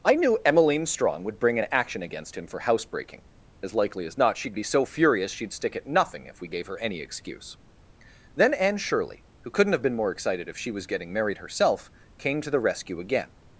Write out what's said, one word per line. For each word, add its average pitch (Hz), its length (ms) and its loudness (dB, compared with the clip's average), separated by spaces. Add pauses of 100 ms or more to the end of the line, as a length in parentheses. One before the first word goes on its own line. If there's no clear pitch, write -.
I 226 120 6
knew 285 280 4
Emmeline 156 440 6
Strong 90 380 0
would 107 120 -6
bring 120 220 2
an 110 160 0
action 120 300 0
against 78 340 -10
him 85 100 -10
for 87 140 -10
housebreaking - 640 -2 (360)
as 95 140 -8
likely 98 320 0
as 80 100 -10
not. 117 200 4
She'd 107 180 -8
be 104 80 -4
so 139 220 2
furious 120 480 2
she'd 107 200 -8
stick - 220 -4
at - 100 -8
nothing 135 420 0
if - 160 -20
we 87 60 -12
gave 87 180 -6
her 95 120 -8
any 101 220 -4
excuse. - 560 -12 (800)
Then 226 160 4
Anne 208 240 0
Shirley, 95 480 -4 (200)
who 120 60 -10
couldn't 202 220 2
have 139 100 0
been 123 140 2
more 107 160 0
excited 87 380 -4
if - 80 -12
she - 120 -6
was 101 160 -6
getting 87 280 -6
married 107 240 0
herself, - 520 0 (280)
came 147 240 -2
to 147 80 -8
the 139 100 2
rescue 92 400 -2
again. 95 320 -2 (280)